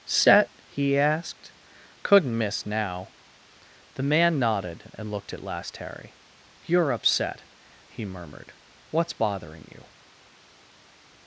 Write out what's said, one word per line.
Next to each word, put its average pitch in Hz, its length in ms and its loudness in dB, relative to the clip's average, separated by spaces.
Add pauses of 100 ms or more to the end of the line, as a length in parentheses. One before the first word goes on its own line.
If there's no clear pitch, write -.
"Set?" - 440 6 (180)
he 139 300 0
asked. 151 540 -2 (520)
"Couldn't 147 340 4
miss 110 280 -2
now." 98 440 -2 (840)
The 135 80 -4
man 160 360 2
nodded 101 460 -2 (100)
and 107 160 -6
looked 104 220 -6
at - 100 -10
last 87 340 -8
Harry. - 380 -12 (500)
"You're 165 280 2
upset," - 500 -2 (460)
he 113 160 -6
murmured. 90 480 -10 (380)
"What's 160 220 0
bothering 92 580 -2
you?" - 140 -18 (1400)